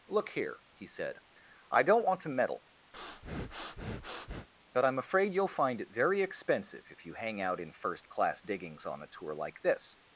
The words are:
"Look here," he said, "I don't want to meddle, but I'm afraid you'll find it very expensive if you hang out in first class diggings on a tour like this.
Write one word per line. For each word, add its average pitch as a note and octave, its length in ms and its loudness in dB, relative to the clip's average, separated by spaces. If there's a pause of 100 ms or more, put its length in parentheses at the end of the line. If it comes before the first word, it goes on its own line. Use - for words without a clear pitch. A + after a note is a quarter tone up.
"Look G3 220 2
here," F2 320 -4 (120)
he - 140 -12
said, D2 300 -4 (520)
"I B2 140 6
don't G#3 220 6
want F#3 180 0
to - 80 -6
meddle, B2 360 0 (2000)
but B2+ 120 4
I'm C3 140 2
afraid F#3+ 340 2
you'll F#3+ 140 4
find C3 340 0
it - 120 -10
very E3 280 4
expensive - 680 0
if - 160 -20
you E2+ 100 -10
hang A2 260 -4
out F#2 180 0
in D#2+ 140 -8
first - 360 -4
class F2+ 320 0
diggings E2+ 440 -6
on D2 160 -6
a D2 60 -12
tour D2+ 280 -8
like D2+ 260 -6
this. - 360 2 (180)